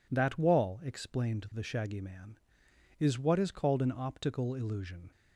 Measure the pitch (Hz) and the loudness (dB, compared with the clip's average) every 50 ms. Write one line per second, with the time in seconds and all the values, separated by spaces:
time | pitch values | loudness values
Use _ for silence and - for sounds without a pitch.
0 | _ _ 127 127 131 139 - - 156 170 175 147 110 92 92 117 175 135 - - | _ _ 0 0 0 0 0 2 4 6 6 6 4 2 -2 -6 -8 -8 -8 -8
1 | - - - 127 120 117 113 107 101 104 107 113 107 - - 120 107 101 104 101 | -12 -4 -2 0 0 2 0 -2 -4 -6 -8 -8 -6 -2 -2 -2 -2 -2 -4 -6
2 | 95 95 95 92 95 104 110 _ _ _ _ _ _ _ _ _ _ _ _ _ | -6 -8 -10 -12 -16 -16 -18 _ _ _ _ _ _ _ _ _ _ _ _ _
3 | 156 147 123 123 135 151 170 180 196 180 - - - 143 139 127 131 127 117 123 | 2 2 2 2 2 4 4 4 2 -2 -2 0 2 2 4 4 2 2 0 0
4 | 127 131 - - - 147 - - 123 123 131 131 120 107 107 101 95 87 92 87 | -6 -6 -6 -2 -2 -2 0 0 -2 -2 -2 -2 -2 -2 -2 -4 -4 -8 -10 -12
5 | 87 87 _ _ _ _ _ | -14 -16 _ _ _ _ _